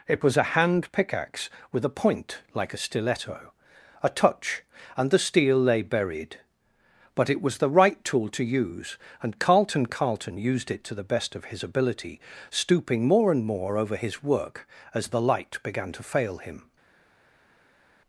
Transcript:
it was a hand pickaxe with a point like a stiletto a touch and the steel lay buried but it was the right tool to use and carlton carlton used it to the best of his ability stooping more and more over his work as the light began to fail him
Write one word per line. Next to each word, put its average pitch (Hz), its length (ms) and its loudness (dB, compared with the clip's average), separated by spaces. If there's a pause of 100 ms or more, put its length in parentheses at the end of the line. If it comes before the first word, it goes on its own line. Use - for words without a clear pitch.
it - 160 0
was 139 120 4
a 139 160 2
hand 170 400 2
pickaxe - 580 -4 (220)
with 123 140 -2
a 139 40 0
point - 500 -2 (160)
like 101 180 -4
a 101 40 -10
stiletto - 760 -6 (480)
a - 80 2
touch - 540 0 (340)
and 131 140 0
the 185 80 6
steel 135 400 4
lay 120 240 4
buried 92 540 -4 (760)
but 127 160 2
it 139 120 0
was 139 180 -2
the 147 100 2
right 185 340 4
tool 110 260 0
to - 140 -4
use 113 540 -2 (240)
and 117 160 -4
carlton 180 480 4
carlton 113 540 -4
used 123 320 -2
it - 140 -6
to - 100 -10
the 101 140 -10
best - 280 -2
of 90 100 -10
his 98 160 -10
ability 107 560 -2 (320)
stooping 131 560 0
more 202 240 6
and 131 140 2
more 101 320 -2
over 107 200 0
his 107 280 -6
work 107 420 -2 (280)
as 113 140 -4
the 120 120 0
light 117 440 0
began 95 280 -6
to - 100 -14
fail 110 360 -2
him - 320 -16 (1400)